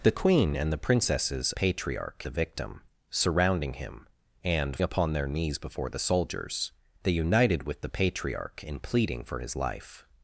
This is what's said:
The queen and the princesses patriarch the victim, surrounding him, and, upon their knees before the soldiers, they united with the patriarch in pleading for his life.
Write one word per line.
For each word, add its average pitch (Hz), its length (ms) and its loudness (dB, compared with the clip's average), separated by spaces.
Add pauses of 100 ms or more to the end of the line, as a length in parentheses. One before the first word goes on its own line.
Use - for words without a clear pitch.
The 143 80 8
queen 131 440 4
and 76 180 0
the 78 60 -2
princesses 76 720 0
patriarch - 720 -2
the - 80 -6
victim, - 500 -4 (300)
surrounding 85 640 2
him, 55 320 -12 (360)
and, 76 380 0
upon 87 320 2
their 71 140 0
knees 76 320 -2
before 69 320 -6
the 62 80 -8
soldiers, - 720 -2 (300)
they 95 80 2
united 87 540 2
with 73 160 -4
the - 80 -6
patriarch 67 720 -2
in 71 160 -6
pleading 69 460 0
for 64 160 -6
his 62 140 -8
life. 64 520 -6 (160)